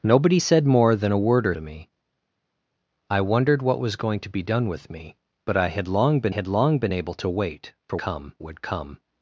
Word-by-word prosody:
Nobody 135 +11 +5
said 160 -3 +4
more 120 -4 +5
than 105 -1 -1
a 100 - +2
word 115 +3 +2
or 90 -3 0
to 80 - -8
me. 80 +1 -15 1.2
I 100 0 +1
wondered 130 +8 +2
what 130 0 +1
was 115 -5 -3
going 110 -1 -3
to 105 - -12
be 95 -1 -5
done 115 +5 -1
with - - -8
me, 80 -1 -15 0.3
but - - -2
I 90 -2 +2
had 100 +2 -5
long 120 +11 +2
been 110 -6 -2
had 95 0 -5
long 110 +11 +2
been 115 -7 -2
able 90 -1 -5
to 95 - -4
wait 90 -5 -5 0.2
for - - -5
come 70 -2 -7
would - - -15
come. 70 -2 -8
105 Hz, 220 wpm, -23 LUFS, 90-120 Hz, 1.2 s, Nobody